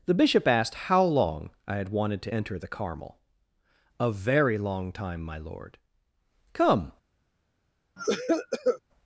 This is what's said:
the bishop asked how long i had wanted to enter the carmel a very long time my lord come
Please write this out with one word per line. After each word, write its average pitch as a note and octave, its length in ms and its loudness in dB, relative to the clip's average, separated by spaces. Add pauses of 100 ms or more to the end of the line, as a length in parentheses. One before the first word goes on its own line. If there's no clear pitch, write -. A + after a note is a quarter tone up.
the F3+ 80 2
bishop A#3+ 320 4
asked A#2 280 4
how F#3 280 2
long F#2+ 480 2 (160)
i G2+ 80 -4
had G2 140 -4
wanted G#2 340 -2
to A2 120 -6
enter G#2+ 280 -4
the F2 100 -10
carmel E2+ 500 -10 (800)
a A#2+ 140 0
very A#2 460 2
long F#2+ 340 -4
time F2+ 300 -6
my D#2+ 160 -8
lord D#2 400 -14 (760)
come D3 400 2 (2250)